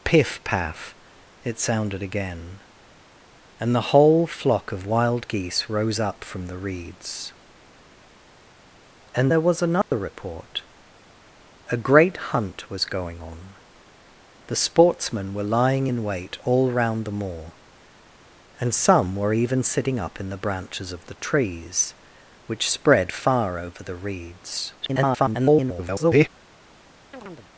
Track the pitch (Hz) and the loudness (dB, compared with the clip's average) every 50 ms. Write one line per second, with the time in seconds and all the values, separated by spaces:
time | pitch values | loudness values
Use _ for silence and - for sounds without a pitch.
0 | _ - - 160 131 - - - - - - 95 87 78 78 - - - - - | _ 4 4 4 4 2 -4 -10 -6 -4 -4 -2 -2 -4 -8 -10 -14 -16 -18 -20
1 | - - - - - - - - - 123 113 - - - 113 110 107 101 98 92 | -20 -20 -20 -20 -20 -20 -20 -10 -8 -8 -6 -4 -2 -2 0 0 -2 -2 -4 -6
2 | 98 95 98 104 98 92 87 82 85 87 95 98 - - - - - - - - | -8 -6 -4 -6 -4 -6 -8 -10 -12 -14 -16 -18 -20 -20 -20 -20 -20 -20 -20 -20
3 | - - - - - - - - - - - - 113 120 123 120 - - - 143 | -20 -20 -20 -20 -20 -20 -20 -20 -20 -20 -10 -4 -2 2 2 2 2 6 6 8
4 | 147 156 160 165 170 160 - - - 135 113 98 - - 107 95 95 101 110 117 | 8 8 6 6 2 0 -4 -2 2 2 2 2 0 -4 -8 -8 -4 0 2 2
5 | 120 120 120 120 - - - 101 90 90 - - - - 107 107 110 113 107 110 | 2 2 0 -2 -4 -4 -4 -4 -4 -2 -4 -6 -4 -2 -2 -2 0 0 0 -2
6 | 110 101 - - - - - 95 90 87 90 90 95 98 92 90 85 87 90 - | -2 -2 -4 -8 -14 -12 -10 -10 -8 -8 -8 -8 -6 -6 -6 -6 -10 -12 -16 -14
7 | - - - - - - - - - - - - - - - - - - - - | -14 -12 -12 -10 -12 -14 -16 -20 -20 -20 -20 -20 -20 -20 -20 -20 -20 -20 -20 -20
8 | - - - - - - - - - - - - - - - - - - - - | -20 -20 -20 -20 -20 -20 -20 -20 -20 -20 -20 -20 -20 -20 -20 -20 -20 -20 -20 -20
9 | - - - 123 131 135 160 160 160 180 170 - 180 170 170 180 208 - 139 107 | -20 -6 -2 0 2 4 4 4 4 2 2 2 0 0 2 0 0 0 -2 -2
10 | 98 82 - - - 92 82 78 - - - - - - - - - - - - | -2 -6 -8 -10 -10 -10 -10 -10 -14 -10 -12 -12 -12 -12 -20 -20 -20 -20 -20 -20
11 | - - - - - - - - - - - - - - 127 120 107 127 135 151 | -20 -20 -20 -20 -20 -20 -20 -20 -20 -20 -20 -20 -8 -6 -6 -4 2 6 8 8
12 | 165 190 175 - - - - 127 107 92 85 - - - 101 95 - - - 95 | 8 6 2 -8 -8 -2 -2 -2 -2 -2 -8 -12 -14 -10 -8 -8 -6 -4 -4 -6
13 | 90 85 85 82 82 82 82 82 92 98 98 - - - - - - - - - | -6 -6 -10 -12 -14 -14 -14 -16 -16 -18 -20 -20 -20 -20 -20 -20 -20 -20 -20 -20
14 | - - - - - - - - - - 117 - - - - 165 170 175 - - | -20 -20 -20 -20 -20 -20 -20 -20 -10 -6 -4 -2 -2 2 6 6 6 6 6 -2
15 | - - 117 101 98 98 98 101 104 104 110 117 123 131 135 135 135 135 123 120 | -6 -6 -4 -6 -6 -6 -6 -6 -2 0 2 2 2 2 2 0 -2 -2 -2 -4
16 | 110 104 98 - 90 - - - - 127 123 127 131 127 120 123 117 113 113 110 | -4 -4 -4 -6 -8 -10 -14 -8 -2 0 2 2 2 2 2 0 0 0 0 -2
17 | 107 107 101 104 101 95 85 82 80 85 - - - - - - - - - - | -4 -4 -4 -4 -4 -6 -6 -10 -12 -14 -18 -20 -20 -20 -20 -20 -20 -20 -20 -20
18 | - - - - - - - - - - - - 123 120 113 - - - 190 151 | -20 -20 -20 -20 -20 -20 -20 -20 -20 -20 -8 -4 -2 -2 -2 2 4 6 6 6
19 | 98 90 95 101 101 104 110 113 120 120 131 131 127 - - 143 120 135 131 117 | 4 0 -2 0 0 2 2 2 2 2 0 0 0 0 -2 -2 -2 -2 -2 -2
20 | 87 80 - - 98 95 98 95 - 104 98 92 90 - - - 98 92 90 82 | -4 -6 -8 -8 -8 -8 -8 -4 -4 -4 -4 -4 -6 -10 -10 -10 -10 -10 -10 -12
21 | - - - - - - - 147 123 98 85 82 82 85 90 - - - - - | -14 -18 -16 -12 -4 0 0 2 2 0 -4 -10 -12 -6 -4 -4 -4 -4 -6 -18
22 | - - - - - - - - - - 113 - - - - - - 151 135 104 | -20 -20 -20 -20 -20 -20 -20 -20 -10 -10 -6 -4 -2 -2 -2 2 6 6 6 6
23 | 92 - - - - 139 131 123 110 92 87 87 87 87 - - 95 - 90 87 | 4 0 -6 -2 0 2 2 2 2 0 -2 -4 -8 -10 -12 -12 -10 -10 -10 -8
24 | 95 104 98 90 85 87 90 - - - - - - - - - - - 135 131 | -6 -8 -8 -8 -10 -14 -16 -16 -14 -10 -8 -8 -8 -10 -10 -12 -6 -2 0 2
25 | 139 135 127 - 135 127 110 117 127 139 151 151 131 127 90 85 90 87 95 98 | 2 2 4 2 2 2 2 2 4 4 4 4 4 0 -4 -6 -6 -6 -4 0
26 | 147 165 - 143 151 - - - - - - - - - - - - - - - | 2 4 6 6 4 4 0 -20 -20 -20 -20 -20 -20 -20 -20 -20 -20 -20 -20 -20
27 | - - - 262 214 196 170 - - - - | -20 -18 -18 -16 -16 -16 -18 -18 -20 -20 -20